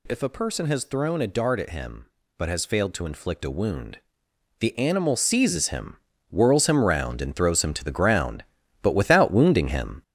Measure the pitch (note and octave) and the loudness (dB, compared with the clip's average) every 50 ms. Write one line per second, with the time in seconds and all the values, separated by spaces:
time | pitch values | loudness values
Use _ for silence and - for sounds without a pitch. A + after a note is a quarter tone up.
0 | _ - B2 - C#3+ B2+ - - A3+ A3+ - - E3+ D3 D3+ C3 - _ - C3+ | _ -8 -6 -4 -4 -6 -4 -4 -6 -4 -4 -4 -2 0 -2 -2 -2 _ -4 -2
1 | D3 D#3 E3+ E3 B2 G2+ - A#2 A2+ B2 B2+ G#2 - - F2 D2 B1+ A#1 A1+ A1 | -2 -2 0 -2 -4 -2 -2 -2 0 0 0 -2 -4 -6 -6 -8 -8 -8 -12 -14
2 | - _ _ _ _ _ _ _ F2 E2 F2 E2 - - - G#2+ G2+ F#2 - - | -18 _ _ _ _ _ _ _ -4 -4 -2 -4 -2 -2 0 0 0 -2 -4 -6
3 | F2 D#2+ D2 - - F2+ E2 _ - C#2 C2+ D#2+ G#2+ A2 E2+ C2+ A#1 A1 - - | -6 -6 -8 -6 -6 -6 -6 _ -6 -6 -4 -2 -4 -4 -4 -6 -10 -12 -16 -18
4 | _ _ _ _ _ _ _ _ _ _ _ _ A2+ A2 - - B2+ D3+ F3+ G3 | _ _ _ _ _ _ _ _ _ _ _ _ -4 -4 -2 -2 -2 0 0 0
5 | F3+ D#3 B2+ - - - A#3 A#3+ C4 G3 - D#2+ - - - B1+ G#1 - - _ | 0 0 0 0 0 0 2 2 2 0 0 -2 -4 -4 -4 -8 -8 -10 -16 _
6 | _ _ _ _ _ _ - E2+ A2+ B2 C#3 D3+ - - D#3 C#3+ A#2 F#2 D#2+ C#2+ | _ _ _ _ _ _ 0 2 4 4 4 4 4 2 2 4 4 4 2 0
7 | C2 A#1+ A#1+ B1+ C2+ C2+ C#2 - F2 E2+ E2+ - - D#2 D2 - - D2 C2+ - | -2 -4 -6 -6 -6 -6 -2 0 0 2 2 0 -2 -2 -4 -6 -8 -8 -2 2
8 | F2+ G#2+ A2 F2+ C2+ B1 A1 - - _ _ _ _ _ _ _ - G2 - G2 | 2 4 4 2 0 -2 -6 -12 -18 _ _ _ _ _ _ _ 0 2 2 2
9 | G2+ - D#3+ F#3+ F3+ - E2+ A2 D3 F3+ D#3 F#2+ D2 C2 - C2+ A1+ G1+ - C#2 | 4 6 6 6 6 6 6 4 6 6 4 4 2 0 -2 -4 -4 -6 -10 -16
10 | _ _ | _ _